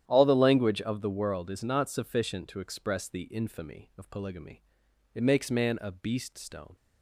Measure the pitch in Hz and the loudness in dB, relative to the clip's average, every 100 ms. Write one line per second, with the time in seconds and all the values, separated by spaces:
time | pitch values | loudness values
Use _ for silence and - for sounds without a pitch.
0 | _ 127 143 131 131 135 117 101 95 107 | _ 6 8 8 8 8 4 0 -4 -4
1 | 104 98 104 95 87 95 117 135 139 - | -4 -2 -2 -4 -6 -8 -2 -2 -2 -4
2 | 117 120 110 95 82 98 90 - 107 95 | -2 -2 -2 -6 -8 -10 -10 -8 -4 -4
3 | - 95 87 110 110 - 78 - 101 - | -4 -10 -8 -6 -6 -6 -12 -14 -20 -20
4 | - 104 98 87 76 - _ _ _ _ | -12 -10 -8 -10 -14 -18 _ _ _ _
5 | _ 113 123 139 - 120 120 117 104 92 | _ -2 2 2 2 0 0 -2 -8 -8
6 | 110 123 - - - 80 73 - _ _ | -6 -6 -6 -16 -16 -16 -16 -20 _ _